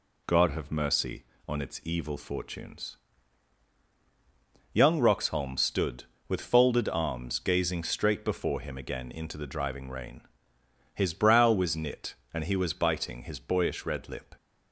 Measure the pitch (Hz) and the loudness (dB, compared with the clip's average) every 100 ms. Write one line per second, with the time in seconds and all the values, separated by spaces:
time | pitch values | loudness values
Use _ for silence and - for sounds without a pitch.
0 | _ _ - 85 87 73 71 78 73 - | _ _ 2 4 4 2 -4 -2 0 0
1 | 64 55 _ _ - 73 71 - 80 82 | -2 -8 _ _ -6 -4 -4 -8 -4 -4
2 | 73 71 - 71 - - 50 50 - - | -2 -6 -4 -6 -6 -10 -12 -12 -14 -14
3 | _ _ _ _ _ _ _ _ _ _ | _ _ _ _ _ _ _ _ _ _
4 | _ _ _ _ _ _ _ - 143 165 | _ _ _ _ _ _ _ 4 6 6
5 | 117 101 - 78 65 65 - 98 78 62 | 4 4 0 -2 -2 -2 -2 0 0 -2
6 | - _ _ 92 - 123 127 120 107 82 | -16 _ _ -6 4 6 6 4 0 -2
7 | 78 62 62 - - 90 87 90 82 - | -2 -4 -6 -6 0 0 0 -4 -4 0
8 | 107 104 - 98 80 69 69 65 67 65 | 0 0 -2 -2 -2 -2 -4 -8 -6 -6
9 | 62 80 80 76 71 73 71 65 65 65 | -6 -8 -8 -6 -6 -2 -4 -4 -8 -8
10 | 58 62 - _ _ _ _ _ _ - | -10 -14 -20 _ _ _ _ _ _ -2
11 | 92 - 107 117 120 104 87 80 78 65 | -2 4 6 6 6 4 2 0 -4 -6
12 | - - _ 82 80 95 90 - 85 80 | -12 -16 _ -6 -2 0 0 0 0 0
13 | - 60 71 73 - 92 85 - 80 73 | -6 -8 -8 -10 -2 2 2 -2 -4 -4
14 | - 62 - - _ _ _ | -6 -12 -12 -20 _ _ _